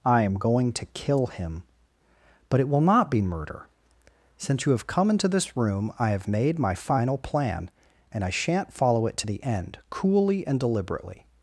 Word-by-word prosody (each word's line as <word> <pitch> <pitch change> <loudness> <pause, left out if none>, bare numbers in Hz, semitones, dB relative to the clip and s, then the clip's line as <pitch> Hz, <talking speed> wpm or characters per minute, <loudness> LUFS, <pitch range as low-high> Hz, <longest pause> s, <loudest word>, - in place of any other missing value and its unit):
I 120 -2 +6
am 100 -2 0
going 120 +4 +2
to - - -5
kill 140 -3 0
him. 85 -5 -9 0.9
But 130 - +3
it 135 0 +2
will 145 0 +3
not 200 +8 +5
be 115 -4 +3
murder. 85 -5 -6 0.7
Since 135 -2 -2
you 145 - +4
have 120 -5 0
come 185 +3 +2
into 205 -2 +3
this 190 0 0
room 110 -3 -1
I 115 -2 +2
have 100 -2 -3
made 120 +11 +1
my 95 - 0
final 120 +8 0
plan, 130 - -3 0.4
and 110 -3 -4
I 90 - -2
shan't 170 - -1
follow 115 -3 +2
it - - -6
to 110 - -2
the 105 -1 -6
end 100 -6 -5
coolly 195 -1 +2
and 135 -1 0
deliberately. 115 - -4
120 Hz, 190 wpm, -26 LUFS, 100-145 Hz, 0.9 s, I